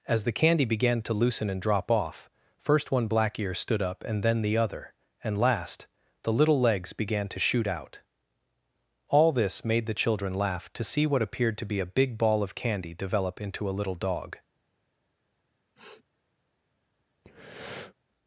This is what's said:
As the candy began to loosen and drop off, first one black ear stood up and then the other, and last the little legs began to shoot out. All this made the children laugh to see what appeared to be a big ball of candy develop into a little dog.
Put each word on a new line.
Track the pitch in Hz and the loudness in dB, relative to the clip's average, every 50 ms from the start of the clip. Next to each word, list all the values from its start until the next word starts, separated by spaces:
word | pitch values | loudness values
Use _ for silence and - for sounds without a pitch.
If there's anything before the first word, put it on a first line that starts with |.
| _ | _
As | - 123 110 101 | 0 -2 0 0
the | 120 | -2
candy | 110 - 156 160 170 160 135 | 0 2 4 4 4 4 2
began | 107 113 107 120 120 123 117 107 | 0 2 2 2 2 2 0 0
to | - 110 | -2 2
loosen | 104 120 123 117 - - 101 | 2 2 2 2 0 -2 -2
and | 95 95 | -2 -2
drop | 90 110 104 98 - - | 0 0 0 0 2 2
off, | 117 107 87 78 - - - _ _ _ _ _ _ | 0 0 0 -2 -8 -14 -20 _ _ _ _ _ _
first | _ _ - 147 147 - - | _ _ 2 2 2 2 0
one | 135 123 120 | 0 0 2
black | 104 110 110 110 107 - | 2 2 2 2 2 0
ear | - 104 92 90 | -4 -4 -4 -4
stood | - - - 120 101 98 | -4 -2 0 0 0 0
up | 90 92 _ - | -2 -2 _ -6
and | 110 110 104 98 | -4 -2 0 2
then | 113 117 113 | 2 2 2
the | 107 107 107 | 0 0 2
other, | 113 113 104 - 78 - - _ _ _ _ _ _ - | 2 0 0 -2 -10 -12 -14 _ _ _ _ _ _ -4
and | 113 104 | -4 0
last | 101 113 127 120 92 87 - - - - _ _ _ _ _ _ _ - | 2 2 2 2 0 -2 -6 -8 -8 -10 _ _ _ _ _ _ _ -4
the | 117 113 | -2 2
little | 120 151 151 151 135 | 4 4 4 4 4
legs | 123 117 107 95 90 - - | 4 4 4 2 -2 -8 -4
began | - 107 101 110 104 101 | -4 -2 -2 0 -2 -2
to | 98 - 98 | -4 -4 -2
shoot | - - - 123 110 | -2 0 2 0 0
out. | 101 87 80 69 - - - _ _ _ _ _ _ _ _ _ _ _ _ _ _ _ _ _ _ _ _ _ _ | 0 -2 -4 -8 -12 -18 -20 _ _ _ _ _ _ _ _ _ _ _ _ _ _ _ _ _ _ _ _ _ _
All | - 147 160 165 | 4 6 6 6
this | 143 123 107 98 - - - | 4 2 2 2 0 -2 0
made | 113 113 117 113 | 0 0 0 0
the | 110 107 | -2 -4
children | - - 123 110 98 101 95 92 | 0 0 0 0 0 0 -2 0
laugh | 95 101 98 90 87 - - _ | 0 0 0 -2 -4 -8 -10 _
to | - 113 | -2 -2
see | - - 147 151 | 0 0 0 0
what | 151 139 127 110 | 0 2 0 0
appeared | - - - 123 117 107 - | -2 -2 0 0 0 0 -4
to | 113 | -6
be | 101 104 98 | -4 -2 -2
a | 92 | -2
big | 90 _ 131 135 131 117 | 0 _ 2 2 2 2
ball | 104 117 110 107 107 104 | 0 2 2 2 2 0
of | 95 - | -2 -6
candy | - - 120 107 95 90 82 85 | -6 -4 -2 -2 -2 -4 -8 -8
develop | - 98 92 101 101 95 92 - - | -6 -4 0 0 0 0 0 -4 -6
into | 104 101 - - 104 | -8 -8 -6 -4 -4
a | 98 95 | -2 -2
little | 98 101 95 92 | -2 -2 -4 -2
dog. | 90 104 95 90 78 - 85 - - _ _ _ _ _ _ _ _ _ _ _ _ _ _ _ _ _ _ _ _ _ _ _ _ _ _ _ _ - - - - _ _ _ _ _ _ _ _ _ _ _ _ _ _ _ _ _ _ _ _ _ _ _ _ _ - _ - - - - - - - - - - - _ _ _ _ _ _ _ | -2 -2 -2 -2 -4 -6 -10 -14 -18 _ _ _ _ _ _ _ _ _ _ _ _ _ _ _ _ _ _ _ _ _ _ _ _ _ _ _ _ -20 -20 -20 -20 _ _ _ _ _ _ _ _ _ _ _ _ _ _ _ _ _ _ _ _ _ _ _ _ _ -20 _ -20 -20 -18 -16 -16 -14 -12 -12 -14 -14 -16 _ _ _ _ _ _ _